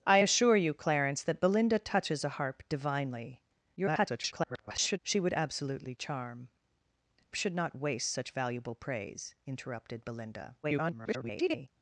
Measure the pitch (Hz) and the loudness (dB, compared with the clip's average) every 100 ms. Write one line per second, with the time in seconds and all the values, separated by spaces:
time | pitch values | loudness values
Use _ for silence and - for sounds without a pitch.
0 | - 196 202 - 240 214 165 143 - 147 | 8 8 8 6 6 6 4 0 2 2
1 | 139 143 - 160 185 208 226 220 - 196 | 2 0 -2 2 4 4 4 2 2 -2
2 | - 151 147 - 139 - - 143 143 143 | 0 -2 -2 -2 -4 -6 -6 -2 0 0
3 | 139 120 117 123 _ _ _ - 190 208 | -2 -6 -10 -14 _ _ _ -2 0 2
4 | 208 117 - - 170 - - - - 190 | 2 0 -4 -2 -4 -4 -8 -4 -2 -2
5 | - 208 175 165 147 - 139 135 135 123 | 0 0 2 0 -2 -2 -4 -4 -8 -10
6 | - 139 123 120 123 _ _ _ _ _ | -6 -6 -6 -10 -16 _ _ _ _ _
7 | _ _ _ - 202 175 170 127 147 120 | _ _ _ -4 -2 0 -2 -2 -2 0
8 | - - 123 - 127 120 120 117 - 120 | -2 -4 -4 -2 -2 -2 -6 -8 -4 -4
9 | 98 - - _ - 131 135 117 - 117 | -6 -10 -14 _ -10 -8 -8 -10 -8 -10
10 | 120 117 110 107 76 127 151 147 160 117 | -8 -8 -8 -10 -14 -6 -2 0 0 -4
11 | 113 214 117 104 339 311 135 _ | -6 -4 -4 -2 -2 -2 -8 _